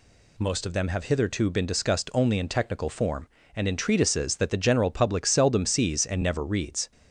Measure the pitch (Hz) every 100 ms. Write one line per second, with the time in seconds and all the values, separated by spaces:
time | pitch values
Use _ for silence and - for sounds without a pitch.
0 | _ _ _ - 98 90 98 92 92 95
1 | - 139 104 - 104 95 90 95 - 92
2 | - 123 127 101 87 - - 98 78 -
3 | 101 69 78 _ _ - 98 90 - 214
4 | 123 - 69 - 92 98 117 127 95 -
5 | 113 98 - - 135 113 87 - 101 73
6 | - 92 87 78 73 101 78 - - _
7 | _